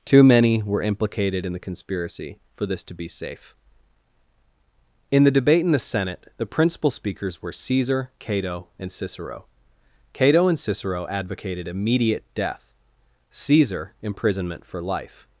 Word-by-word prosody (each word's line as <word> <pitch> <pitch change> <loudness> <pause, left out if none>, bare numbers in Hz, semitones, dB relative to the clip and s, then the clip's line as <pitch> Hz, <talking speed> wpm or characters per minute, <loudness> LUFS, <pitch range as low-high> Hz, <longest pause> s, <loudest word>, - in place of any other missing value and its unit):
Too 135 0 +9
many 120 -3 +7
were 105 -1 -1
implicated 100 -3 -1
in 90 - -4
the 90 - -7
conspiracy 90 -1 -6 0.2
for - - -3
this - - -4
to - - -10
be 85 -1 -9
safe. - - -9 1.6
In 140 0 +7
the 140 - +7
debate 145 +5 +5
in 170 0 +1
the 145 - +4
Senate, 95 -5 -3
the - - -3
principal 160 -2 +1
speakers 95 -6 -4
were 85 - -7
Caesar, 130 +2 0
Cato, 90 -4 -4
and 95 0 -7
Cicero. - - -6 0.7
Cato 155 +7 +5
and 170 -4 +2
Cicero 95 -4 -3
advocated 95 -2 -6
immediate 110 +5 0
death; - - -4 0.6
Caesar, 145 0 +2
imprisonment 95 -5 -3
for - - -9
life. - - -7
105 Hz, 140 wpm, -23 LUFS, 95-130 Hz, 1.6 s, Too